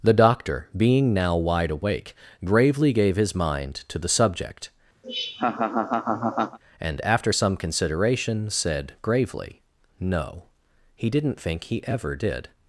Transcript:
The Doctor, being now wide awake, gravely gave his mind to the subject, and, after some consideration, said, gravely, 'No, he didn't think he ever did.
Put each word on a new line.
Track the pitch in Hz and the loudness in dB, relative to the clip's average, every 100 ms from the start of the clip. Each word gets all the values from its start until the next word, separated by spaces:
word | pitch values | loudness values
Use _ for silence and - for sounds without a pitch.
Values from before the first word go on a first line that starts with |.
The | 113 | 4
Doctor, | 110 113 123 - 69 - | 6 6 4 -4 -8 -8
being | 95 113 131 135 | 0 4 4 4
now | 98 90 | 2 2
wide | 85 85 85 85 | 2 2 0 0
awake, | 76 101 80 - - - - | -2 -2 -4 -6 -20 -20 -10
gravely | 90 107 135 139 147 | 2 4 4 4 2
gave | 110 101 95 | 4 2 2
his | 107 | 0
mind | 92 82 71 67 - - | 0 0 -2 -6 -12 -8
to | - | -6
the | - | -2
subject, | - 110 87 - - - _ _ _ - - - - 123 110 110 117 107 117 117 107 113 113 110 - _ _ | 2 2 2 -10 -12 -20 _ _ _ -10 -8 -8 -4 -4 -2 -2 -2 -2 -2 -2 -2 -2 -2 -4 -6 _ _
and, | 82 73 | -6 -4
after | - 113 - | 0 0 2
some | - 101 95 | 0 0 0
consideration, | 82 - 85 78 107 127 - 110 107 | -4 -2 -2 2 0 0 -2 -4 -2
said, | - 90 73 69 - | -2 -2 -2 -6 -8
gravely, | - 120 120 - 50 - _ _ _ _ | 0 0 0 -4 -12 -16 _ _ _ _
'No, | 90 90 - 90 - _ _ _ _ _ | -2 -2 -4 -12 -20 _ _ _ _ _
he | 113 | -2
didn't | 143 147 - | 0 -2 -4
think | 87 82 - | -4 -4 -4
he | 113 - | -6 -4
ever | 113 76 71 | -4 -4 -4
did. | 104 64 - _ | -4 -4 -10 _